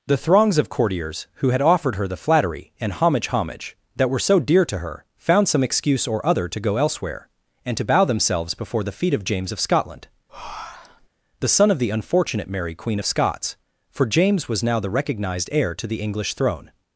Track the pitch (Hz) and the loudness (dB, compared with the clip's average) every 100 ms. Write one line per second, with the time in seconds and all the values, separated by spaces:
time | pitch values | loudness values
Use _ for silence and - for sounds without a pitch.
0 | - 139 156 196 220 156 120 - 113 90 | 0 0 6 6 6 2 0 0 0 0
1 | 80 80 - _ 131 127 156 175 135 95 | -4 -8 -14 _ 0 4 4 4 2 -2
2 | 95 90 - 160 95 78 - _ 110 90 | -4 -4 2 2 2 -4 -12 _ -6 0
3 | 170 131 - 117 82 62 - _ _ - | 2 2 0 -2 -2 -6 -14 _ _ -2
4 | 131 131 - 196 113 180 175 92 82 76 | 0 0 2 2 4 2 2 -2 -6 -10
5 | _ _ - 202 208 143 127 - 151 135 | _ _ 2 2 4 2 0 0 0 0
6 | - 107 156 139 90 110 104 107 151 - | 0 -2 0 0 -2 -2 -2 0 -2 -2
7 | 85 55 - _ _ _ 127 117 110 151 | -8 -8 -14 _ _ _ -8 -4 2 4
8 | 180 110 - 90 85 - 110 113 98 - | 4 2 0 -2 -4 -8 -4 -2 -4 -2
9 | 175 131 98 95 92 101 - 170 - 78 | -2 -2 -2 -4 -4 -6 0 0 0 -14
10 | - _ _ - - - - - - _ | -20 _ _ -18 -14 -12 -14 -18 -20 _
11 | _ _ _ _ 131 - 208 156 117 107 | _ _ _ _ -2 4 4 4 0 -2
12 | - 180 170 110 90 95 85 82 - 104 | 0 0 2 -4 -4 -4 -6 -6 -4 -2
13 | - - 120 - - - _ _ _ - | -2 0 -2 -2 -10 -12 _ _ _ -2
14 | 123 139 190 202 - 110 117 117 95 113 | 0 2 2 2 -2 -2 0 0 0 -2
15 | 151 110 98 90 - 151 98 85 104 107 | -2 -4 -4 -4 -2 -2 -2 -4 -6 -4
16 | 107 104 104 - 131 78 - _ _ | -4 -4 -6 0 -2 -2 -10 _ _